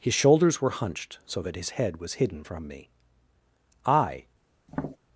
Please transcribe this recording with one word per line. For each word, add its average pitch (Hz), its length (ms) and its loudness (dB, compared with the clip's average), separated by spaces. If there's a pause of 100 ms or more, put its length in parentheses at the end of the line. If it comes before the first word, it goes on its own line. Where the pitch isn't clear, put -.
His 123 140 0
shoulders 156 440 6
were 127 120 0
hunched, - 560 -8
so - 160 -6
that 85 120 -6
his 87 220 -8
head 92 220 -2
was 85 160 -10
hidden 85 280 -2
from 80 280 -10
me. 71 200 -16 (960)
I 110 440 2 (880)